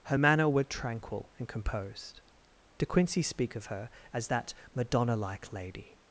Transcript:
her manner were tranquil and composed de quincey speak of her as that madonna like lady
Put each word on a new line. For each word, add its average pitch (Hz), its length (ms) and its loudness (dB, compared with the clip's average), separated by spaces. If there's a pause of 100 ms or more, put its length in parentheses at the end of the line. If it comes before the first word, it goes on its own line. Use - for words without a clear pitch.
her 135 140 0
manner 151 340 6
were 139 140 4
tranquil 113 720 -6
and 123 100 -8
composed 104 720 -6 (560)
de - 80 0
quincey 180 360 4
speak - 340 -2
of 104 120 -8
her 104 220 -8 (240)
as 120 160 -4
that 120 260 -2 (220)
madonna 120 420 2
like 101 360 -6
lady 92 440 -10 (140)